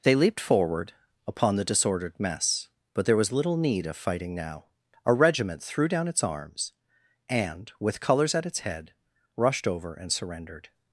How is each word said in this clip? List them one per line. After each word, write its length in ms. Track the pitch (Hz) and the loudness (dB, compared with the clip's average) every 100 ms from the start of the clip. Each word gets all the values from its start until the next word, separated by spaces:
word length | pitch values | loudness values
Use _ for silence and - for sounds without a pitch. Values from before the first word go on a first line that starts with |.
They 120 | - | 4
leaped 240 | 135 185 - | 6 4 2
forward 540 | - 107 85 82 87 _ _ _ - | 2 4 4 0 -6 _ _ _ -12
upon 280 | - 110 | 0 2
the 100 | 101 | 2
disordered 540 | 95 104 107 92 87 - | 0 0 2 0 -4 -4
mess; 500 | 98 78 - - - _ _ | -4 -2 -2 -2 -6 _ _
but 120 | - | -2
there 100 | 98 | 2
was 160 | 110 107 | 4 4
little 260 | 127 165 165 | 0 0 0
need 280 | 160 98 | 0 0
of 100 | 80 | -2
fighting 380 | 80 - 87 87 | -4 -4 -4 -4
now. 320 | 87 80 78 _ _ _ _ | -6 -6 -10 _ _ _ _
A 80 | - | 0
regiment 480 | 123 160 147 98 82 | 4 4 4 -4 -6
threw 260 | - - 160 | -8 -2 0
down 200 | 175 170 | 0 0
its 160 | - | -2
arms, 500 | 101 73 73 - - _ _ _ _ _ - | -2 -4 -10 -8 -10 _ _ _ _ _ -2
and, 420 | 123 92 82 107 _ | -2 -2 -6 -16 _
with 200 | 104 - | -4 -2
colors 340 | - 135 151 | 2 2 4
at 120 | 165 | 0
its 140 | 170 - | -4 -6
head, 340 | - 80 80 _ _ _ _ | -6 -8 -12 _ _ _ _
rushed 320 | - 123 139 110 | 2 2 2 -2
over 260 | 87 85 | -2 -6
and 180 | 78 90 | -10 -6
surrendered. 580 | - 92 82 80 78 - _ _ | -6 -6 -10 -12 -16 -20 _ _